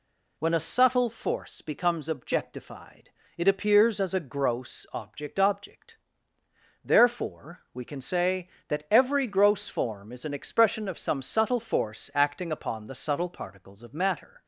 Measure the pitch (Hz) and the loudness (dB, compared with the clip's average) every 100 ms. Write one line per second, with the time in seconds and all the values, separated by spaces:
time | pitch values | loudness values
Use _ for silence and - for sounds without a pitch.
0 | _ _ _ _ 160 165 - - 254 247 | _ _ _ _ 0 0 0 4 4 4
1 | 240 - - 113 - - - 147 175 165 | -2 -2 -2 -2 -4 -10 -8 -2 0 0
2 | 143 143 - 147 - 139 - 110 - - | -4 -6 -2 -2 -2 -14 -12 -16 -16 -20
3 | - _ _ - 175 190 208 208 233 196 | -20 _ _ 0 0 2 4 6 6 2
4 | 190 185 139 139 135 120 127 - - 120 | 0 -2 -4 0 0 0 -4 -6 -4 -8
5 | 101 - 147 - 196 196 - - - - | -8 -10 -6 0 0 0 -10 -20 -20 -20
6 | _ _ _ _ _ _ _ _ 120 170 | _ _ _ _ _ _ _ _ 2 4
7 | 240 - 113 85 123 175 _ 127 120 139 | 4 2 -6 -6 -16 -16 _ -10 -6 -4
8 | - 180 180 185 175 _ _ 151 - 226 | -2 0 0 -2 -8 _ _ -4 4 4
9 | 254 277 254 185 208 208 - - 123 101 | 4 -2 0 4 4 4 -4 -2 -2 -4
10 | 101 123 151 143 - - 220 - 208 160 | -10 -6 -6 -4 -2 2 2 2 -6 -4
11 | - 139 131 220 220 247 - 143 107 107 | -4 -2 0 0 0 -2 0 0 0 -4
12 | - 143 147 - 175 156 131 113 107 131 | -4 0 0 0 -6 -4 -4 -6 -6 -4
13 | - 143 175 - 101 92 - 101 113 143 | 0 0 -2 -4 -12 -10 -18 -14 -12 -2
14 | 190 165 - - | -2 -2 -8 -20